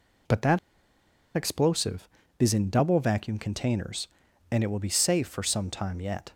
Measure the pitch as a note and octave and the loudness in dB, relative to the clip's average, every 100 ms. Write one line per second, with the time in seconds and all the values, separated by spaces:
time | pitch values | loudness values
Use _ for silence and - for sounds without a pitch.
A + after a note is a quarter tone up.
0 | _ _ _ A2 C#3+ F3 _ _ _ _ | _ _ _ 2 4 2 _ _ _ _
1 | _ _ _ E3 - - D3+ E3 - F#2 | _ _ _ -6 -6 0 2 2 -4 -6
2 | - _ _ _ A#2+ G#2+ G2 B2 D#3 F3 | -14 _ _ _ 2 4 2 2 4 2
3 | C3 G#2+ - G#2+ G#2+ G2+ B2+ A2 F2+ - | 2 0 -2 -6 -4 -2 -2 -2 -4 -10
4 | - _ _ _ _ A#2 G#2+ G#2 G2+ - | -12 _ _ _ _ 0 0 -2 -2 0
5 | - F3 B2+ - G2 A2 F#2+ - G2 F2+ | 2 0 0 -4 -4 -2 -4 -6 -6 -4
6 | F#2+ F#2 - | -6 -6 -8